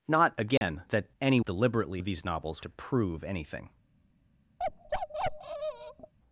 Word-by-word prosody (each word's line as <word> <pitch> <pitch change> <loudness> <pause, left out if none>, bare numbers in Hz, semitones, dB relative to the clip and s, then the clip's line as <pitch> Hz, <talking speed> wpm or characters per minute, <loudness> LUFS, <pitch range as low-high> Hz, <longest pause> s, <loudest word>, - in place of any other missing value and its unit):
Not, 160 +2 +7
again, 110 - +2
that - - +1
any 135 -2 +6
deliberately 105 -2 +1
of 90 - -5
these 95 -5 -3
novels 80 -3 -3
to - - -8
PROVE 95 - -1
anything. 90 -6 -7
100 Hz, 105 wpm, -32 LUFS, 85-125 Hz, -, Not